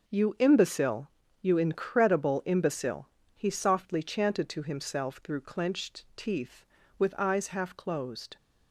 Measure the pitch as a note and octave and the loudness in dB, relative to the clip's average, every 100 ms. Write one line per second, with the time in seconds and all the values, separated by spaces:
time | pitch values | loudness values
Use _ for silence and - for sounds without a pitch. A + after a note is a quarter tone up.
0 | _ G3+ G#3+ - C4 C#4 F3+ - C3+ A2 | _ 0 0 4 6 8 6 4 -2 -2
1 | C#3+ _ _ _ F#3 E3+ E3 D#3 - B3 | -10 _ _ _ 0 2 2 -2 -2 2
2 | A3+ E3+ C#3+ C#3 - F3+ D#3+ - B2+ D2+ | 4 4 2 -2 0 2 2 0 -4 -4
3 | - _ _ _ G3+ - G3+ F#3 - E3+ | -12 _ _ _ -4 0 0 0 0 -4
4 | D#3+ - G#3 G3+ D3+ - D3 C#3 - C#3+ | -4 0 0 0 -4 -6 -6 -8 -6 -4
5 | C3+ - - D3 - - F3 G3 - - | -6 -8 -8 -8 -6 -4 -4 -4 -10 -14
6 | - - - F3+ B2 - _ _ _ _ | -20 -10 -6 -4 -6 -14 _ _ _ _
7 | G3 - G3 G3 G3 F#3+ F3+ - - D#3+ | -2 0 -2 -2 -4 -8 -8 -8 -6 -6
8 | B2+ A2+ - - _ _ _ | -6 -10 -16 -20 _ _ _